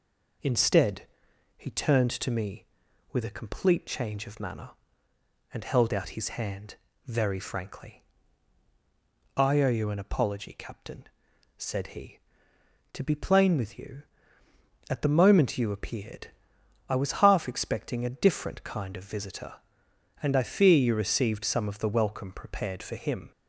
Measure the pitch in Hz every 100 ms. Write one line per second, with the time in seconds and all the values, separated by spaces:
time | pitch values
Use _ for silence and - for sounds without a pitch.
0 | _ _ _ _ 139 120 - 175 113 95
1 | - _ _ _ _ _ - - - 135
2 | 123 - - 117 104 101 _ _ _ _
3 | _ 127 110 - 107 - 190 175 - -
4 | 113 104 107 104 98 87 127 _ _ _
5 | _ _ _ _ _ 117 - 127 113 101
6 | - - - - 107 98 104 - _ _
7 | - 117 107 95 - 95 92 - 95 -
8 | _ _ _ _ _ _ _ _ _ _
9 | _ _ _ - 139 147 135 117 107 101
10 | 98 - 110 101 - - - - - 123
11 | - _ _ _ _ _ - 101 92 71
12 | 67 - _ _ _ _ _ _ _ -
13 | 139 147 - 190 190 156 110 - - 139
14 | - _ _ _ _ _ _ _ - 127
15 | 147 151 190 196 127 - 110 101 - 110
16 | 104 - - _ _ _ _ _ - 131
17 | 139 - 202 190 - - - 113 - 120
18 | 123 131 196 - - - - 110 95 95
19 | 95 107 98 - - - _ _ _ _
20 | _ _ 143 135 - - 196 160 120 110
21 | 101 - 123 107 - 123 104 101 107 113
22 | 107 - 98 - - - 101 92 - 107
23 | - 110 - _